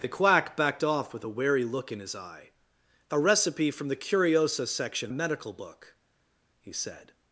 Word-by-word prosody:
The 125 - -5
Quack 185 0 +4
backed 150 0 +1
off 150 -4 0
with 115 -3 -11
a 110 - -7
wary 130 +4 +1
look 125 +2 -6
in 110 - -7
his 95 -2 -8
eye. - - -15 0.6
"A 150 - +2
recipe 170 -4 +4
from 145 0 -7
the 135 - -2
curiosa 160 -6 +2
section - - -3
medical 150 -4 -4
book," 100 - -17 0.7
he - - -19
said. - - -7
145 Hz, 170 wpm, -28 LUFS, 125-160 Hz, 0.7 s, Quack